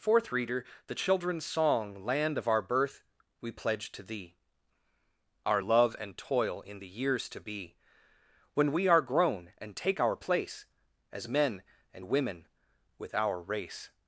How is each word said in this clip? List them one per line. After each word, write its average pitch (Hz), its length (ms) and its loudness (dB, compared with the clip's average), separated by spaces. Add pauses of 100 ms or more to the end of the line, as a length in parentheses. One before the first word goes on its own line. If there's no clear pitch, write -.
FOURTH 226 300 4
READER 123 340 -2 (220)
THE 123 80 -6
CHILDREN'S 175 500 0
SONG 110 580 0
Land 143 360 0
of 110 80 -2
our 110 160 4
Birth, 131 400 0 (360)
we 117 120 -6
pledge 110 400 -2
to - 100 -12
thee 98 340 -10 (1080)
Our 104 160 4
love 113 400 4
and 104 180 -10
toil 104 440 -2
in 101 180 -14
the 95 80 -12
years 123 440 -2
to 98 100 -10
be, 98 340 -10 (800)
When 147 160 4
we 180 160 0
are 170 140 6
grown 123 580 0
and 104 160 -12
take 190 240 -2
our 117 160 2
place, - 520 -4 (440)
As 101 160 -10
men 123 360 0 (300)
and 95 140 -12
women 98 460 -2 (500)
with - 160 -8
our 104 260 0
race. 92 520 -6 (160)